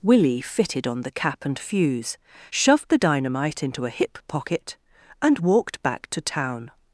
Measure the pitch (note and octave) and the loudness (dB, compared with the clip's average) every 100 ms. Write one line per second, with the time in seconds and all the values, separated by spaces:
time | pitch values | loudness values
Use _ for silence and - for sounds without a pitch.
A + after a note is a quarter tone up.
0 | F#3+ B3 D3 B2 - - G3 C3+ B2+ A#2+ | 6 6 6 0 -4 -2 -2 -2 -4 -6
1 | B2 - D#3+ - C#3+ C3+ - G3+ D#3 B2 | -8 -4 -4 -4 -6 -6 -4 0 0 0
2 | A2+ - _ - - - - D4 - D4 | -6 -12 _ -20 -10 0 4 4 4 2
3 | E3+ C#3+ C3 C3 D3+ - C3+ B2+ B2 - | 2 2 0 -2 -2 -2 -6 -4 -6 -2
4 | - - - D3 - E3+ - - _ _ | -4 -4 -8 -8 -4 -6 -6 -20 _ _
5 | _ - D4 C#4 E3+ G#3+ - - - - | _ 0 2 4 4 4 2 -6 -6 -6
6 | - - - - C3 A#2+ A#2 _ _ | -8 -8 -6 -4 -4 -6 -12 _ _